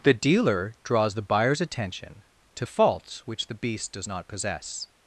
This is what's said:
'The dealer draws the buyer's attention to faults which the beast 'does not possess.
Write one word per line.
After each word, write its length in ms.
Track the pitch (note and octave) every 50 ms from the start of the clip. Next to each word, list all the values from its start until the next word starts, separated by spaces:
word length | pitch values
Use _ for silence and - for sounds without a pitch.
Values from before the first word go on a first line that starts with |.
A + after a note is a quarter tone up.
| -
'The 100 | C#3+ C3
dealer 580 | G#2+ - C3+ F3 A3+ A#3+ C#3 G#2 F2+ F#2 G#2+ - _ _
draws 300 | - B2 A2 G#2+ G#2+ F#2+
the 80 | A2
buyer's 400 | G#2 - G#2+ G#2 A2+ C3 D3 D3
attention 600 | F3 D#3+ - - G#2+ F#2 - - - - - G2+ - _ _ _ _ _ _
to 100 | - -
faults 600 | - - - A3 D#3+ G2 E2+ - - - - -
which 220 | - A2+ - -
the 60 | - A2+
beast 380 | G#2 - A#2+ A2 G#2 - -
'does 160 | - G2 F#2
not 220 | G2+ G2 F2+ E2+
possess. 600 | - G#2+ F#2+ G2 G2+ F2 D#2 - - - - - _ _ _ _